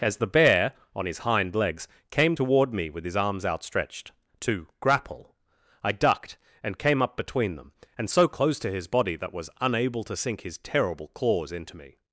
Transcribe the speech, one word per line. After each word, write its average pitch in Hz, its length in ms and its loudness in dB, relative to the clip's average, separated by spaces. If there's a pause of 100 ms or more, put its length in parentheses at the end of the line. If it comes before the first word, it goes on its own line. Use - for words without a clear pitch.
As 113 160 0
the 110 100 0
bear, 117 460 6 (220)
on 95 100 -2
his 85 140 -4
hind 101 360 0
legs, 92 320 0 (220)
came 160 260 4
toward 135 400 4
me 87 160 -2
with 80 160 -10
his 87 120 -2
arms 98 280 0
outstretched, - 680 -4 (260)
to 95 280 -4 (120)
grapple, - 560 -2 (480)
I 104 80 0
ducked - 460 0 (260)
and 101 160 -8
came 143 220 2
up 127 140 -2
between 101 400 -2
them, 65 180 -18 (240)
and 110 120 -4
so 180 180 4
close 147 320 0
to 101 120 -4
his 92 160 -4
body 101 300 0
that 87 160 -8
was 85 160 -10 (120)
unable 120 440 -2
to - 120 -6
sink 113 240 -4
his 87 160 -10
terrible 87 520 -4
claws 95 420 -2
into 85 260 -10
me. 71 200 -20 (160)